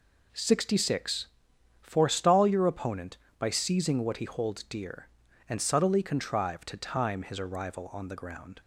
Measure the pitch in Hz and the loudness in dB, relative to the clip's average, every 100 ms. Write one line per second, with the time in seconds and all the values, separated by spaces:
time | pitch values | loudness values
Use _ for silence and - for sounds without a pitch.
0 | _ _ _ - - 220 - 202 - 98 | _ _ _ -8 2 2 4 0 2 -2
1 | - - - _ _ _ _ _ - 160 | -2 -6 -8 _ _ _ _ _ -2 2
2 | 156 - 175 190 202 196 185 160 123 98 | 4 4 6 6 6 4 2 2 -4 -4
3 | 90 - _ _ 113 - - 180 165 131 | -8 -12 _ _ -2 -2 0 0 2 0
4 | 113 107 113 - 113 101 - 107 95 - | 0 -4 -6 -2 -4 -4 -8 -8 -8 -10
5 | - _ _ _ - 113 - 143 190 196 | -16 _ _ _ -6 -4 2 4 4 2
6 | 190 143 - 110 92 85 - 104 - 131 | 2 -2 0 0 0 -4 -12 -12 -4 0
7 | 117 98 87 98 92 92 95 92 90 101 | 0 -2 -6 -6 -6 -6 -6 -8 -10 -10
8 | 95 92 90 82 85 98 | -8 -8 -10 -12 -14 -18